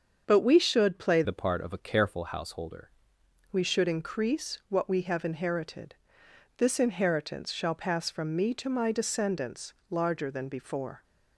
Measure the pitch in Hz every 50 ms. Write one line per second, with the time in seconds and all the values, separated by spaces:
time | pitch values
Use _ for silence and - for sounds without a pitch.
0 | _ _ _ _ _ - 214 202 170 240 294 349 - - - 247 208 202 180 -
1 | - - 170 165 156 104 92 - - 95 90 87 90 87 95 - _ - - 107
2 | 107 101 - 87 85 - - 80 78 - - - 82 82 80 - - _ _ _
3 | _ _ _ _ _ _ _ _ _ _ - 190 180 - - 208 180 175 165 160
4 | 165 - - - 214 226 277 320 - - - - _ _ 196 185 - - 190 185
5 | 180 185 175 170 - 170 160 151 185 175 175 170 160 - - - - 147 - _
6 | _ _ _ _ - - - - _ _ _ - 240 254 - - 254 240 180 170
7 | 202 175 165 151 - - - - - - - - - 170 160 - - 190 170 170
8 | - - - - 156 156 156 170 196 226 247 - - 269 262 247 226 226 220 233
9 | 220 - - - 208 196 190 151 131 117 - - - - _ _ _ _ 175 170
10 | 170 170 170 - 156 139 135 131 131 135 139 127 - - - 139 135 127 139 -
11 | _ _ _ _ _ _ _